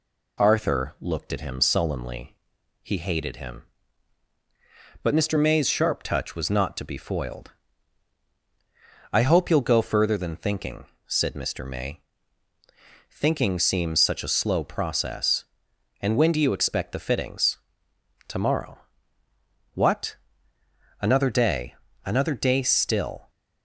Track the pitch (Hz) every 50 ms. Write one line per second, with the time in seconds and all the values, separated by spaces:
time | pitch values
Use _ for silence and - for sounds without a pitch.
0 | _ _ _ _ _ _ _ - 104 107 110 107 - 80 71 64 65 67 - _
1 | - 92 80 73 - _ 78 67 78 69 64 67 - - - 95 85 78 71 64
2 | 62 60 62 60 60 - _ _ _ _ _ _ _ _ _ _ _ - 107 85
3 | 82 95 85 78 71 69 - - 69 62 58 57 - _ _ _ _ _ _ _
4 | _ _ _ _ _ _ _ _ _ _ _ _ _ _ _ - - - - -
5 | _ 117 127 160 151 - - 151 151 156 156 160 139 - - - 156 180 180 -
6 | - - - 71 - - - 82 78 78 101 104 98 - - - 80 73 71 65
7 | - - 98 85 69 62 50 - - - _ _ _ _ _ _ _ _ _ _
8 | _ _ _ _ _ _ _ _ _ _ _ _ _ _ _ _ - - - -
9 | - - - 107 123 131 160 185 180 - 165 147 123 - 120 117 110 - - 107
10 | 107 104 107 92 87 82 82 - - 101 104 95 - - 58 52 - _ _ _
11 | _ _ - - - 76 - 73 65 - - - 67 67 65 62 64 69 71 _
12 | _ _ _ _ _ _ _ _ _ _ _ _ _ _ _ _ - - - -
13 | _ _ _ - - 156 160 - 131 101 92 85 - - - 90 85 80 80 82
14 | - - 85 - - 73 - - - 110 95 85 76 - - - 92 82 78 -
15 | - 64 55 - - - - - - _ _ _ _ _ _ _ _ _ _ _
16 | - 101 110 120 156 165 160 156 151 131 98 - - - - 98 87 - - 82
17 | - - 127 90 65 52 50 - - - - _ _ _ _ _ _ _ _ _
18 | _ _ _ _ _ - - 98 101 123 139 - - - - - _ _ _ _
19 | _ _ _ _ _ _ _ _ _ _ _ _ _ _ _ - 104 151 202 -
20 | - - - _ _ _ _ _ _ _ _ _ _ _ _ _ _ _ _ _
21 | - 107 127 135 135 131 107 123 120 101 76 64 62 64 - - _ _ _ _
22 | _ 98 104 127 139 160 143 - - 127 127 135 127 - - - - - 113 104
23 | 80 57 50 50 - _ _ _ _ _ _ _